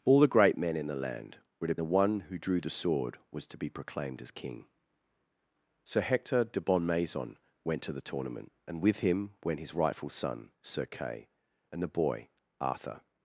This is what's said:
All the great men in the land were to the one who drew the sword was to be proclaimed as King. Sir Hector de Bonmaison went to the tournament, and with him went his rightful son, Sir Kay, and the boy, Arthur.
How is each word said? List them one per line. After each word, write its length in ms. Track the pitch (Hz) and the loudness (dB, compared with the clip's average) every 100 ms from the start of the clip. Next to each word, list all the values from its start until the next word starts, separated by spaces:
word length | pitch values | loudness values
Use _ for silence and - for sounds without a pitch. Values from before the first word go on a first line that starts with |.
All 160 | - 139 | 8 8
the 80 | 143 | 8
great 300 | 113 98 - | 8 6 6
men 180 | 85 | -2
in 120 | 80 76 | -2 -4
the 80 | |
land 420 | 69 65 58 53 - _ _ | -4 -4 -6 -10 -18 _ _
were 80 | 82 | -2
to 80 | 80 | -2
the 60 | |
one 380 | 82 92 98 107 | 2 4 4 2
who 160 | - 90 | -4 -6
drew 220 | - 90 | 0 0
the 100 | 73 | 0
sword 480 | - 90 73 62 - _ | -2 0 0 0 -8 _
was 140 | 73 - | -10 -10
to 100 | - | -8
be 120 | 76 | -8
proclaimed 520 | - - - 71 64 | -8 -10 -6 -8 -8
as 100 | 60 | -14
King. 340 | - 67 57 - _ _ _ _ _ _ _ _ _ _ _ | -10 -10 -10 -16 _ _ _ _ _ _ _ _ _ _ _
Sir 180 | - 110 | -2 -2
Hector 420 | 95 127 - 127 | 2 -2 2 0
de 160 | 113 98 | 0 -2
Bonmaison 800 | 85 92 85 85 85 73 58 52 _ _ | 2 2 4 0 0 -4 -8 -12 _ _
went 180 | 82 78 | -4 -4
to 100 | - | -4
the 80 | 69 | -8
tournament, 500 | - 69 65 57 52 _ - | -6 -6 -6 -8 -12 _ -10
and 140 | 85 | 0
with 180 | 98 104 | 2 2
him 340 | 98 90 101 101 | 2 2 -2 -6
went 160 | 90 73 | -4 -4
his 140 | 76 | -4
rightful 360 | 78 78 - 71 | 0 0 -2 -6
son, 420 | - 69 58 55 _ | -4 -4 -6 -12 _
Sir 240 | - 73 | -8 -6
Kay, 440 | 65 - 67 58 - _ _ _ _ | -6 -6 -8 -8 -14 _ _ _ _
and 100 | 87 | -6
the 60 | 85 | -4
boy, 420 | - 76 57 55 _ _ _ | 0 0 0 -10 _ _ _
Arthur. 420 | 65 - - - _ _ | -4 -4 -8 -12 _ _